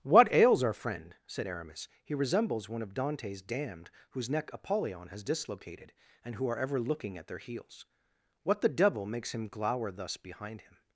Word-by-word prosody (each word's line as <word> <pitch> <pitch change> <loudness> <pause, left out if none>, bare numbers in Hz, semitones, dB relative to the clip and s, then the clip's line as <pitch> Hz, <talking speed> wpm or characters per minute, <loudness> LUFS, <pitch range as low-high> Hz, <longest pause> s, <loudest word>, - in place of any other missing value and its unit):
"What 215 - +10
ails 240 - +9
our 115 -3 +3
friend?" - - -7
said - - -5
Aramis, 85 -3 -8 0.2
"he 150 - -4
resembles 140 - +1
one 115 +1 -5
of 100 -3 -9
Dante's 125 -9 -4
damned, 115 - -6 0.2
whose 125 -2 -4
neck 155 +2 -1
Apollyon 95 - -3
has 105 +1 -11
dislocated - - -5 0.3
and 120 -1 -7
who 130 +5 -1
are 120 -1 -1
ever 135 +2 0
looking 115 -7 -3
at 80 - -14
their - - -7
heels. - - -11 0.6
What - - +2
the - - +5
devil 185 - +4
makes 115 +3 -5
him 115 -2 -4
glower 110 +1 -2
thus 95 -1 -6
behind 105 +3 -11
him?" - - -27
115 Hz, 185 wpm, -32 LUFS, 100-140 Hz, 0.6 s, What